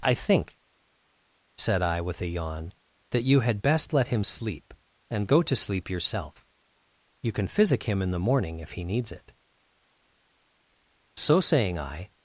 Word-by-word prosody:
"I - - +4
think," - - 0 1.0
said 90 - +1
I, 85 -1 0
with 90 0 -6
a - - -2
yawn, 80 0 -7 0.4
"that 120 - 0
you 135 +2 +5
had 115 -4 -1
best 155 +4 +3
let 130 -4 +3
him 110 -4 -1
sleep, 105 -4 -1 0.4
and 105 -1 -3
go 155 +5 +6
to 135 - 0
sleep 95 -5 -1
yourself. 85 -3 -3 0.8
You 115 - -2
can 100 -2 -3
physic 210 - +3
him 100 -5 -1
in 95 - -2
the 90 - -3
morning 90 -6 0
if 80 - -12
he 90 - -8
needs 110 +5 -3
it." - - -17 1.8
So 155 +5 +5
saying 115 - +2
I 75 +6 -9
100 Hz, 160 wpm, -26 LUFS, 85-125 Hz, 1.8 s, go